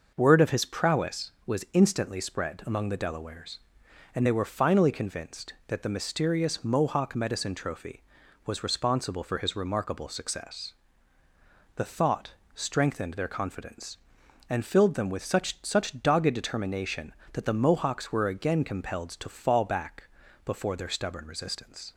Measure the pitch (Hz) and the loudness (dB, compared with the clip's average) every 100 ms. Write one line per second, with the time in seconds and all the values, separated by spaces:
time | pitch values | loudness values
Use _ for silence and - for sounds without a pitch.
0 | _ - 127 160 156 127 - - 165 147 | _ 4 8 8 8 4 -2 0 2 2
1 | 80 - - _ - 104 - 175 196 - | 0 -6 -14 _ -4 -4 0 6 6 6
2 | 101 95 - - 82 - - 107 104 98 | -4 -4 -4 -4 -4 -4 -4 -2 0 -2
3 | 90 80 80 80 - - _ _ _ - | -2 -4 -10 -14 -16 -18 _ _ _ -20
4 | - - 123 113 107 - 135 196 160 - | -10 0 2 2 -2 2 4 6 6 2
5 | 104 87 80 - - - - 107 110 98 | -6 -6 -10 -14 -16 -18 -6 -4 -2 -4
6 | - - 160 165 160 - 113 127 151 143 | -4 -2 0 2 0 -2 0 2 2 0
7 | 131 120 113 117 101 92 90 82 85 - | -2 -2 -2 -2 -4 -4 -6 -8 -12 -14
8 | _ _ - _ - 104 95 - 123 127 | _ _ -20 _ -6 -4 -4 0 2 2
9 | - 87 - 92 90 104 92 104 - 87 | 0 -6 -4 -2 -2 -2 -2 -2 -2 -6
10 | 73 - - - - - - _ _ _ | -6 -8 -8 -8 -10 -14 -14 _ _ _
11 | _ _ _ _ _ _ _ - 110 - | _ _ _ _ _ _ _ -8 -8 0
12 | 160 104 - - _ - - 143 143 - | 0 0 -4 -20 _ -10 -2 2 2 0
13 | 90 95 90 - 95 - - - - - | -8 -4 -6 -4 -6 -6 -14 -14 -16 -16
14 | _ _ - _ - 123 113 185 202 139 | _ _ -20 _ -4 -4 2 4 4 2
15 | 98 92 - 185 - - - 208 - 127 | -2 -4 0 0 0 -8 -2 0 0 -2
16 | 147 156 156 120 - 113 95 95 95 - | 2 4 2 0 -4 -4 -4 -4 -4 -6
17 | 76 - - - - 110 135 170 143 123 | -10 -18 -10 -6 -2 2 4 4 0 -4
18 | - 113 104 95 151 165 - 98 - 90 | -4 0 0 0 0 0 0 -4 -4 -6
19 | 85 - - - - 120 104 98 76 - | -8 -12 -14 -4 2 4 4 -2 -4 -16
20 | - - - - - 101 104 92 90 - | -20 -20 -20 -12 -8 -4 -4 -4 -6 -4
21 | 92 85 78 80 92 - - - - | -6 -8 -12 -12 -8 -10 -10 -16 -16